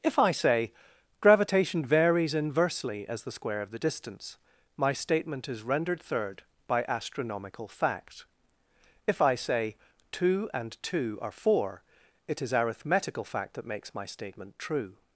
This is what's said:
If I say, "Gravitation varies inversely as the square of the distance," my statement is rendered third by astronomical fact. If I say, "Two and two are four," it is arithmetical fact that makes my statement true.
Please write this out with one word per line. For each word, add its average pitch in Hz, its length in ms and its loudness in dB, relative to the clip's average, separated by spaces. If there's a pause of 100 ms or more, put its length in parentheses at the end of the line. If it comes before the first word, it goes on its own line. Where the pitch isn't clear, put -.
If - 140 2
I 214 140 6
say, 117 400 2 (480)
"Gravitation 196 680 6
varies 160 480 4
inversely 151 720 -2
as 113 140 -6
the 98 100 -10
square 104 300 -4
of 101 80 -6
the 110 80 -10
distance," - 580 -6 (400)
my 139 180 0
statement 160 540 -4
is 117 140 -8
rendered 160 400 -2
third 107 400 -4 (260)
by 120 200 0
astronomical 110 800 -6
fact. - 580 -4 (800)
If - 160 0
I 135 140 6
say, 113 400 -2 (360)
"Two 185 420 0
and 113 280 -6
two 120 400 -2
are 110 100 -6
four," 110 520 0 (440)
it - 140 -4
is 123 120 -4
arithmetical 120 720 0
fact 101 300 -8
that 107 120 -10
makes 110 280 -8
my 101 140 -8
statement 98 500 -12
true. 110 400 -6 (180)